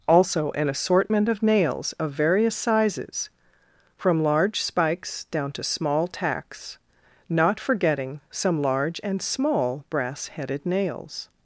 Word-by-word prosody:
Also 170 -3 +5
an 150 0 -1
assortment 195 +9 +2
of 225 -3 -1
nails 215 -7 +2
of 155 -2 -4
various 180 +10 +3
sizes, 220 -3 0 0.7
from 170 -4 +2
large 155 +7 +2
spikes 170 0 -1
down 145 -4 -2
to - - -8
small 155 +1 0
tacks, - - -5 0.5
not 165 +5 +3
forgetting 150 - 0
some 175 -6 0
large 140 +4 0
and 195 -2 -3
small 150 - 0
brass 140 -2 -3
headed 140 -1 -7
nails. 185 -1 -3
165 Hz, 125 wpm, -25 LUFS, 150-195 Hz, 0.7 s, Also